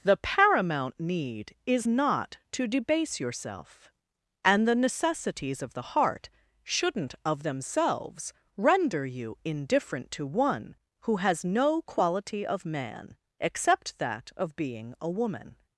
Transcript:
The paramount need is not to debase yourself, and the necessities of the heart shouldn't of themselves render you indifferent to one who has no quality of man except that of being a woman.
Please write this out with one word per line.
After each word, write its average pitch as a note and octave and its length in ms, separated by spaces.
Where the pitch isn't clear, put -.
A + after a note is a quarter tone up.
The G3 140
paramount F#3 800
need D3 560
is B3 220
not A#3 540
to B3+ 140
debase C#4+ 520
yourself, A2+ 720
and G#3 220
the A#3+ 80
necessities B3 840
of C3+ 120
the B2 100
heart - 460
shouldn't - 520
of D3+ 180
themselves D3 920
render B3 480
you B2 380
indifferent D3+ 680
to D3+ 120
one D#3+ 520
who A3 160
has F3+ 260
no C4+ 380
quality G3+ 640
of G3 180
man C3+ 520
except - 580
that A2+ 380
of E3 180
being A#2+ 460
a E3 100
woman. F3 460